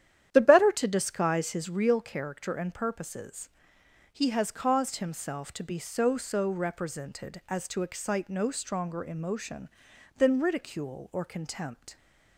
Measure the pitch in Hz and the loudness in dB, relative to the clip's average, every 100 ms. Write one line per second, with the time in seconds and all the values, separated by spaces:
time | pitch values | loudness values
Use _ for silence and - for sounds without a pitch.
0 | _ _ _ 262 226 330 415 - 220 190 | _ _ _ 6 10 10 8 4 0 0
1 | - - 170 165 160 170 165 180 226 233 | -2 0 2 2 -2 -6 -4 0 4 2
2 | - 147 143 139 - 170 175 - 226 226 | 0 -6 -6 -8 -6 -4 -6 -4 -6 -6
3 | 165 127 104 - - _ _ _ _ _ | -10 -10 -12 -14 -16 _ _ _ _ _
4 | _ - 277 226 208 - 254 262 262 - | _ 0 2 2 -2 0 2 2 2 -4
5 | 175 156 - 143 143 - 175 175 - - | -6 -6 -6 -6 -8 -10 -8 -6 -6 2
6 | 240 262 - 208 196 185 175 - 170 - | 2 2 -2 0 0 0 -2 -4 -8 -6
7 | 139 - - 151 - 185 - - 180 - | -12 -12 -12 -14 -6 -6 -4 -4 -4 -6
8 | - 202 180 185 226 269 - 185 175 165 | -2 -2 -2 -2 -2 -2 -6 -4 -4 -6
9 | 170 165 170 220 - 147 - _ - - | -8 -6 -4 -6 -6 -12 -14 _ -20 -20
10 | - - 262 262 330 330 - - 139 127 | -20 2 4 6 2 0 -6 -8 -8 -10
11 | - 185 170 175 160 - 131 120 - - | -8 -6 -6 -8 -10 -8 -8 -10 -20 -20
12 | _ _ _ | _ _ _